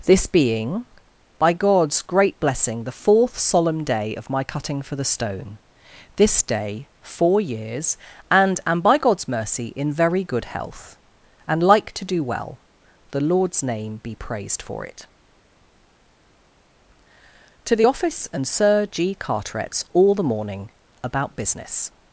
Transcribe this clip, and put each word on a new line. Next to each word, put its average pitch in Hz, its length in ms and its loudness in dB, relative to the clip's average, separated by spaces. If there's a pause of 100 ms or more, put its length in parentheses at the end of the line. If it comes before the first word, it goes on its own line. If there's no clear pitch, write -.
This 185 200 6
being, 131 600 2 (520)
by 165 160 4
God's 175 480 2
great 196 380 2
blessing, 120 460 -2
the 123 120 -10
fourth 226 400 4
solemn 165 460 0
day 110 340 -2
of - 140 -10
my 135 120 -2
cutting 139 380 -6
for 139 140 -10
the 139 100 -4
stone 104 540 -6 (580)
this - 240 4
day 107 460 -4 (160)
four 180 360 2
years, 120 580 -6 (320)
and 190 380 4
am 170 140 0
by 214 160 6
God's 233 300 0
mercy 113 480 -6
in 147 160 -2
very 170 320 0
good 123 220 -4
health, - 520 -12 (500)
and 160 160 0
like 202 300 4
to - 120 -10
do 180 180 -2
well, 120 360 -6 (520)
the 139 100 -2
Lord's 180 420 0
name 110 400 -4
be 117 100 -8
praised 104 480 -8
for 76 240 -8
it. - 220 -18 (2500)
To 240 100 4
the 220 120 6
office 285 480 0
and 135 140 -4
Sir 208 440 2
G. 185 240 -2
Carteret's - 800 -6
all 196 220 6
the 202 80 -2
morning 107 480 -4 (320)
about 139 340 -4
business. - 540 -8 (220)